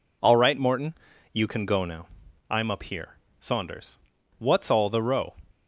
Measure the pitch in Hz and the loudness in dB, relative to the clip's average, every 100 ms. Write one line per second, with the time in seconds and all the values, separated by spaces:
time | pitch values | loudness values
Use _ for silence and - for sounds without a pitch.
0 | _ _ 110 120 123 151 131 127 151 - | _ _ 4 6 6 4 0 0 -4 -8
1 | - - _ 110 107 113 101 98 87 80 | -20 -20 _ -4 -2 -2 0 0 0 -8
2 | - - - _ _ 110 113 98 - 92 | -14 -20 -20 _ _ -4 -2 -6 -8 -10
3 | - - _ _ - 120 87 - - - | -12 -18 _ _ -4 -4 -4 -12 -16 -20
4 | _ _ _ _ 113 185 - 117 104 113 | _ _ _ _ 0 0 2 2 2 0
5 | 113 131 - - - _ | 0 -2 -4 -12 -20 _